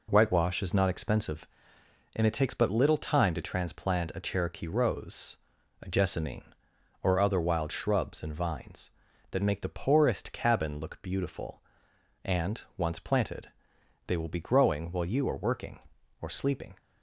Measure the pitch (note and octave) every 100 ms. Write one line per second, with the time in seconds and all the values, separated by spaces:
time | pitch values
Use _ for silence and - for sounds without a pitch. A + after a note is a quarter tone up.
0 | - G#2 - F2+ F2 - F2+ G2+ F#2+ F2+
1 | - G#2+ - D#2+ - _ _ _ _ _
2 | _ - A2 - C3+ - G2+ A2 D3 D3+
3 | - D3 G2+ E2+ - F2+ F2 - F#2+ F2+
4 | E2 F#2 - F#2+ E2+ - E2 G2+ A#2+ -
5 | - - - - _ _ _ _ F2+ F#2
6 | F#2+ - D#2 A#1 - _ _ _ _ _
7 | G2 F#2 G2+ F#2+ E2 E2 D#2 - - G2+
8 | D2 - E2 D#2 E2+ D2 - - - _
9 | _ _ _ F#2 G2+ G2+ - - - D#3
10 | C#3+ G2+ - - A#2+ A2+ D#2 D2 D2+ -
11 | F#2 F#2+ F2 - A1 - _ _ _ _
12 | _ _ - F2+ E2+ A2+ - - F#2 A2+
13 | - C3+ A2 - - _ _ _ _ _
14 | - E2+ E2 E2+ - C3 B2 D2+ E2 F2+
15 | F2 B2 A2+ C#2 G2 B2+ - - - _
16 | _ _ E2 - C#3 C3+ - - _ _